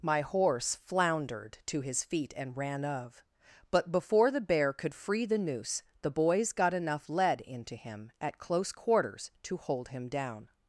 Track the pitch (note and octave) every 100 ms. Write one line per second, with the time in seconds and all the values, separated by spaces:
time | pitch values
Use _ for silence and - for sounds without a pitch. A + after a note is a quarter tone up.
0 | D#3+ D3+ C#3 F#3+ F#3 B2 - - - F#3
1 | F3 D#3+ C3+ A2 A2 - - D#3 C3+ B2+
2 | - E3 C#3 - C3+ B2+ C#3 C#3+ C#3+ C3+
3 | B2 - _ _ - - _ F3+ - F3
4 | - G#3+ A#3+ C#4 G3 D#3+ C#3 - D#3 -
5 | - G#3+ A#3 G#3+ F3 B2 - - _ _
6 | D3+ C#3+ D#3+ F#3 A3+ - F3+ F3+ E3 D3+
7 | - D#3+ F#3 B2 - B2+ A2+ A2+ A#2+ G#2+
8 | A2 _ D3+ - - F3 G3 - - A3+
9 | A2 G2 - _ - F3+ - C3 A#2+ B2+
10 | B2 C#3 C3+ G#2+ A2 _